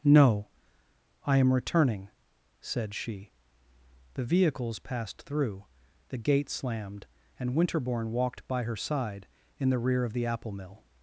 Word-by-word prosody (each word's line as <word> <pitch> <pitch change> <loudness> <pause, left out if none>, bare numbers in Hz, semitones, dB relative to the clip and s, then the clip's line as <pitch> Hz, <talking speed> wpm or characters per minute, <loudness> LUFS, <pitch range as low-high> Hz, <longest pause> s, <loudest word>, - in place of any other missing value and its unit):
"No, 140 -8 +8 0.8
I 140 -1 +4
am 130 -1 +6
returning," 125 - +2 0.5
said 110 -4 -4
she. 105 -3 -6 0.8
The - - -2
vehicles 130 - +2
passed 115 -6 -6
through, 120 -10 -3 0.4
the 130 - -5
gate 140 +4 +2
slammed, 105 -5 -5 0.3
and 125 +1 -3
Winterborne 125 -9 0
walked 125 +1 -2
by 125 -1 -1
her 115 -1 -4
side 105 -6 -3 0.3
in 130 -1 +2
the 125 - +2
rear 125 +1 +1
of 115 - -4
the 120 -1 -1
apple 115 -2 -3
mill. 95 -2 -12
120 Hz, 140 wpm, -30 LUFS, 110-135 Hz, 0.8 s, No